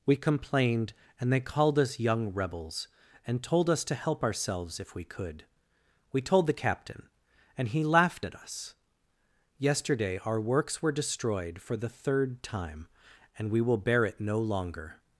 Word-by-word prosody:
We 140 - +7
complained, 125 -7 +1 0.3
and 125 +1 +1
they 130 - +5
called 150 +3 +2
us 140 -2 +3
young 115 -2 +1
rebels, 85 -4 -5 0.4
and 120 +1 -2
told 170 +7 +3
us 165 - +3
to - - -2
help 155 -4 -2
ourselves 90 -6 -2
if 100 - -12
we 90 - -7
could. 80 -2 -10 0.7
We 135 - +1
told 185 +4 +5
the 150 - +4
captain, - - -3 0.5
and 130 -2 -1
he 155 +6 0
laughed 170 +3 +5
at - - -7
us. - - -9 0.8
Yesterday 140 -9 +1
our 110 0 0
works 130 +8 +1
were 160 -1 +3
destroyed 110 - -2
for 120 - -4
the 115 +1 -5
third 135 0 -1
time, 85 -5 -8 0.5
and 110 -1 -4
we 115 +2 +3
will 120 0 +3
bear 120 +3 +4
it 100 - -7
no 105 +1 -1
longer." 90 -7 -4
115 Hz, 165 wpm, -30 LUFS, 100-140 Hz, 0.8 s, We